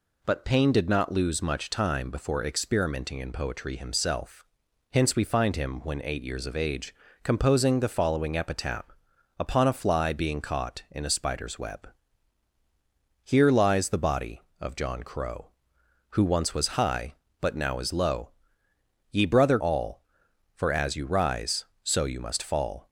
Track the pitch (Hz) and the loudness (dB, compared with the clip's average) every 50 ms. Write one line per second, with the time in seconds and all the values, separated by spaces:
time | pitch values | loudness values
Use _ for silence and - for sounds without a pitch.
0 | _ _ _ _ _ - 101 - _ - 135 131 135 139 131 113 85 92 104 98 | _ _ _ _ _ -2 -2 -2 _ 0 2 4 4 6 4 4 2 4 2 2
1 | 92 - 92 98 90 85 80 - 87 80 73 69 - - - - 107 87 73 67 | 2 2 2 2 2 2 0 0 0 0 -2 -2 -4 -6 -2 -2 0 0 0 -2
2 | 64 65 65 71 - - 78 67 60 73 - - - _ 120 107 92 78 71 65 | -4 -6 -8 -8 -4 -4 -4 -2 -2 -4 -4 -6 -4 _ 0 0 2 0 -2 -4
3 | 65 - 69 67 65 64 64 73 73 65 58 - - - 65 64 67 64 64 - | -6 -8 -8 -8 -8 -8 -6 -4 -4 -4 -6 -6 -8 -8 -8 -8 -8 -6 -4 -2
4 | - 85 71 60 - - - - _ _ _ _ _ _ _ _ _ _ - 131 | -2 -2 -2 -4 -6 -12 -18 -20 _ _ _ _ _ _ _ _ _ _ 2 4
5 | 131 123 - 113 104 - - 113 113 107 85 80 71 65 65 62 67 78 73 69 | 4 4 4 0 0 2 2 2 2 2 2 0 -2 -4 -4 -6 -4 -4 -4 -4
6 | - 73 76 69 64 64 64 64 65 69 62 78 80 76 69 64 - - _ _ | -4 -4 -6 -4 -6 -6 -6 -6 -6 -6 -4 -2 -2 -2 -2 -4 -8 -12 _ _
7 | - - - _ _ - 120 110 127 135 139 131 127 131 127 127 123 117 - - | -20 -20 -20 _ _ -2 0 4 4 4 4 6 4 2 2 2 0 -2 0 0
8 | 87 82 80 78 80 76 78 82 82 - 78 - - 69 60 55 - _ - _ | 0 2 2 0 -2 -2 -2 -2 -4 -4 -6 -6 -4 -6 -6 -6 -10 _ -20 _
9 | _ _ _ _ _ _ _ - - - - 131 127 135 127 - - 101 85 80 | _ _ _ _ _ _ _ -8 -6 0 2 4 4 4 2 0 0 2 2 2
10 | 80 80 78 73 82 78 76 73 - - 76 69 62 60 _ - - _ - 73 | 2 0 0 0 -2 -2 -2 -4 -4 -4 -4 -4 -4 -6 _ -16 -18 _ -8 -6
11 | 73 69 - - - 71 64 57 57 58 - - 62 53 50 - - - _ _ | -4 -2 -4 -2 -2 -4 -4 -4 -8 -10 -8 -8 -8 -10 -10 -12 -16 -20 _ _
12 | _ _ _ _ _ _ _ _ _ _ _ _ _ _ _ _ _ _ _ _ | _ _ _ _ _ _ _ _ _ _ _ _ _ _ _ _ _ _ _ _
13 | _ _ _ _ _ - 131 135 143 143 131 117 101 98 98 98 92 - - 82 | _ _ _ _ _ 2 6 6 8 8 8 6 6 6 4 4 2 0 -2 0
14 | 78 80 71 64 62 57 55 - _ _ _ _ - 65 64 - 73 64 64 62 | 0 0 0 0 -4 -6 -12 -16 _ _ _ _ -10 -10 -6 -6 -6 -4 -6 -8
15 | 64 - - - 67 60 57 - - _ _ _ _ _ _ _ _ _ _ _ | -10 -10 -8 -8 -6 -6 -8 -10 -14 _ _ _ _ _ _ _ _ _ _ _
16 | _ _ - 104 104 87 87 85 82 - - 78 73 - - - 120 80 62 60 | _ _ 0 2 2 4 4 2 0 0 -2 -2 -2 -2 0 0 0 0 0 -4
17 | 58 - - _ _ _ _ _ - 90 - 78 73 67 64 64 64 - - 85 | -6 -10 -14 _ _ _ _ _ -4 -2 -2 -2 -4 -2 -2 -4 -4 -4 -2 0
18 | 90 80 65 58 55 - _ _ _ _ _ _ _ _ _ _ _ _ _ _ | 2 2 0 -2 -6 -14 _ _ _ _ _ _ _ _ _ _ _ _ _ _
19 | _ _ - 101 104 85 117 123 139 135 135 113 - 85 80 65 58 53 - _ | _ _ 0 0 2 4 6 6 6 6 4 2 2 0 0 0 -2 -4 -10 _
20 | _ _ _ _ _ _ _ _ _ _ _ - 92 80 71 78 73 69 - 76 | _ _ _ _ _ _ _ _ _ _ _ -2 0 0 2 2 0 -2 -2 -4
21 | 69 67 90 95 87 73 62 57 55 - - - - _ _ _ _ - - 92 | -4 0 0 2 2 2 0 -2 -4 -4 -6 -6 -6 _ _ _ _ -2 0 0
22 | 76 67 64 62 60 57 - - - - 80 73 67 53 50 - - _ | 0 -2 -4 -6 -8 -6 -6 -6 -4 -2 -2 -2 -2 -2 -6 -12 -14 _